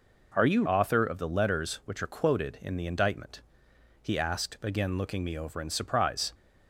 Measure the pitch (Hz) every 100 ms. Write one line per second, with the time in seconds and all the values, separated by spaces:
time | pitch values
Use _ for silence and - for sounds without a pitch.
0 | _ _ _ - 120 214 196 95 104 117
1 | 113 90 82 90 104 85 80 - - 98
2 | 87 - 160 120 71 - 98 90 85 87
3 | 101 - - - _ _ _ _ - _
4 | - 90 80 87 - - 107 101 98 92
5 | 95 98 87 80 78 85 78 - - 123
6 | 82 - - - _ _